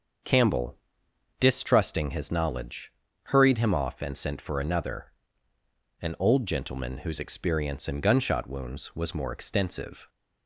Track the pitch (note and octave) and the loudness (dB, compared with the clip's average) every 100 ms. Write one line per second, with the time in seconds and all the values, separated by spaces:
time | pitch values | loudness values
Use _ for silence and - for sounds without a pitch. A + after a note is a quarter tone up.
0 | _ _ - C3 A#2 C2+ A#1+ - _ _ | _ _ 0 4 4 2 -2 -10 _ _
1 | _ _ _ _ C3 - - A#2 - E2+ | _ _ _ _ 4 4 4 4 4 -2
2 | D2 D2+ D2 E2+ D#2+ B1 A#1 - - _ | -2 -2 0 0 0 -2 -8 -12 -14 _
3 | _ _ - C3+ C3+ A2+ A2+ D#2 C2 - | _ _ 0 4 6 4 2 2 0 -4
4 | C#2+ C#2 D2 C#2+ - C#2+ D2 F2 D2 G#1 | -6 -2 -2 -4 -4 -2 0 -2 -2 -8
5 | - _ _ _ _ _ _ _ _ _ | -12 _ _ _ _ _ _ _ _ _
6 | E2 E2 G2 C3+ A2 D2 C2+ C2 B1 B1+ | -8 0 2 2 2 -2 -2 -6 -6 -6
7 | E2 D#2 C#2+ - F2 D#2+ D2 C#2 - C#2+ | -4 -4 -4 -2 0 0 0 -2 -4 0
8 | F#2+ F2 - B1 B1 C2+ B1+ C#2 - - | 2 2 2 -2 -2 -8 -6 -8 -8 -2
9 | E2 D#2 C2 - - G2+ F#2 - - - | -2 -2 -6 -4 -2 0 0 -2 -6 -12
10 | - _ _ _ | -20 _ _ _